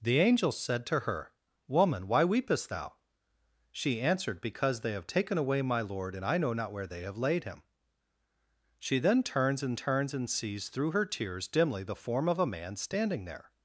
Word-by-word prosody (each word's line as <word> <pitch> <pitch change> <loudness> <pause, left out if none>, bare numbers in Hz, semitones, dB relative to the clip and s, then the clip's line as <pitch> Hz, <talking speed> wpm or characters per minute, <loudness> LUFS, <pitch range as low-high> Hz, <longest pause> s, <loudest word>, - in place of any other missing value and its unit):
The 120 +5 +4
angel 200 - +6
said 120 0 -2
to - - +1
her, - - -5 0.3
"Woman, 150 - +3
why 125 +9 +5
weepest 235 +8 +1
thou? - - -7 0.8
She 125 -6 -1
answered, 185 +7 0
Because 120 +2 -1
they 115 -1 -2
have 100 -4 -7
taken 190 - 0
away 135 -2 +1
my 125 -3 +1
Lord, 95 -3 -6
and 95 0 -7
I 165 +10 +2
know 150 -9 +1
not 115 -2 -3
where 100 -1 -6
they 90 -1 -10
have 100 +2 -8
laid 155 +8 +1
him." - - -11 1.2
She 130 - +1
then 200 - +5
turns 135 - +1
and 125 -4 -2
turns 135 +3 0
and 125 -4 -4
sees 105 -2 -2
through 145 +5 -2
her 205 +3 +2
tears 95 - -4
dimly 145 - +2
the - - -6
form 125 +6 -2
of 175 0 +3
a 185 - +4
man 90 - -7
standing 190 - -2
there. 80 -3 -13
130 Hz, 200 wpm, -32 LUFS, 105-165 Hz, 1.2 s, angel